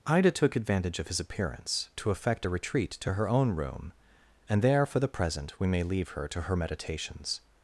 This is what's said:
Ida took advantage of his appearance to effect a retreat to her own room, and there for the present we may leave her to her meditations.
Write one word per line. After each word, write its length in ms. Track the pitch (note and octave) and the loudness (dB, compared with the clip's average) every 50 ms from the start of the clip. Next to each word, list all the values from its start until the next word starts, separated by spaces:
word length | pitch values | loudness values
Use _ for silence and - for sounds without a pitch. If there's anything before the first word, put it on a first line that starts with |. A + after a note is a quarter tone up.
| _ | _
Ida 240 | - D#3 F3+ F#3 F#3 | 4 4 6 6 6
took 240 | D#3+ - D3+ C3 - | 6 6 2 4 4
advantage 420 | B2+ A2 - G2+ F#2+ F#2 F2+ E2+ | 0 0 2 2 2 2 0 -2
of 120 | - E2 - | -4 -6 -4
his 100 | F2 E2+ | -4 -4
appearance 680 | E2+ - - - G2 D2+ A#1+ - - - - - - - _ | -4 -6 -2 -2 -2 -2 -2 -6 -6 -4 -4 -4 -4 -6 _
to 120 | - - A2 | -4 -2 -2
effect 380 | F#2+ - - A#2+ A2+ - - | -2 0 0 -2 -2 0 -2
a 40 | F#2 | -2
retreat 420 | F2+ F2+ - - - C#3+ F#2+ - | -2 -2 -2 -2 0 -2 -2 -2
to 220 | - - - - F#2 | -6 -6 -4 -2 0
her 140 | G2+ G#2+ | 0 0
own 240 | G2 A2+ C3 C3+ A#2+ | 2 2 2 4 2
room, 400 | F#2 D#2 D2 C2 - - - E2 - _ _ _ _ _ _ _ _ _ _ | 0 -2 -4 -4 -6 -10 -12 -12 -14 _ _ _ _ _ _ _ _ _ _
and 140 | - G#2+ G#2 | 0 2 4
there 240 | G#2+ B2+ C#3 C#3+ C#3+ | 4 6 6 4 2
for 140 | - - B2+ | 2 2 0
the 100 | C3+ C3+ | 0 0
present 500 | - - F2+ E2 D#2 D2 C#2+ D2 - - | 0 -2 -2 -2 -2 -4 -8 -10 -4 -2
we 80 | G2 | 0
may 160 | F#2 F#2 F2+ F2 | 2 2 2 2
leave 260 | F2 F#2+ F#2+ F2+ - | 0 0 -2 -2 -2
her 180 | - D2+ D2 D2 | -4 -8 -6 -6
to 120 | - F2 | -6 -6
her 140 | D#2+ - - | -2 -2 0
meditations. 880 | F2 E2 D#2+ E2 - - - D#2+ D2+ - - - - - - - - _ _ _ _ | 0 0 -2 -4 -6 -6 -8 -6 -6 -8 -10 -10 -12 -8 -8 -8 -8 _ _ _ _